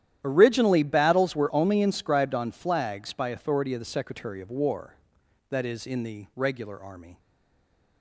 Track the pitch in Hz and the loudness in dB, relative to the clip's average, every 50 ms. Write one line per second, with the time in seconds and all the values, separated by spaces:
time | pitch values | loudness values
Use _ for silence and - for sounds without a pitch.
0 | _ _ _ _ - 139 135 160 208 254 220 262 240 208 185 160 147 143 - 151 | _ _ _ _ -8 0 8 8 8 8 8 4 4 4 4 4 2 2 2 4
1 | 147 160 175 185 185 170 - 151 143 143 - 147 160 196 208 208 202 202 190 - | 4 4 4 4 2 2 0 -2 -2 0 0 0 2 2 2 2 2 0 0 -2
2 | - - 147 139 139 135 131 120 120 113 - - - 175 175 156 131 110 101 101 | -2 0 2 2 2 0 -2 -4 -4 -6 -10 -10 -6 -4 -2 -2 -2 -4 -6 -10
3 | 101 - - - 131 123 120 98 _ 151 147 139 139 135 127 117 117 - - 143 | -12 -14 -8 -6 -6 -6 -6 -8 _ -2 -2 0 0 -2 -6 -6 -8 -6 -6 -6
4 | 127 - - - - 117 98 95 92 95 120 135 147 143 110 87 - - - _ | -6 -6 -12 -10 -10 -8 -8 -8 -10 -10 -4 -2 -2 -2 -2 -4 -8 -14 -20 _
5 | _ _ _ _ _ _ _ _ _ _ 135 131 123 120 117 113 - - 127 127 | _ _ _ _ _ _ _ _ _ _ -6 -4 -4 -4 -6 -8 -8 -6 -6 -6
6 | 113 113 107 104 101 _ _ 127 131 135 135 120 110 104 101 - 95 98 95 90 | -6 -6 -10 -12 -16 _ _ -4 -4 -4 -4 -6 -12 -12 -12 -14 -14 -16 -16 -18
7 | 82 85 90 _ _ _ _ _ _ _ _ _ _ _ _ _ _ _ _ _ | -18 -20 -20 _ _ _ _ _ _ _ _ _ _ _ _ _ _ _ _ _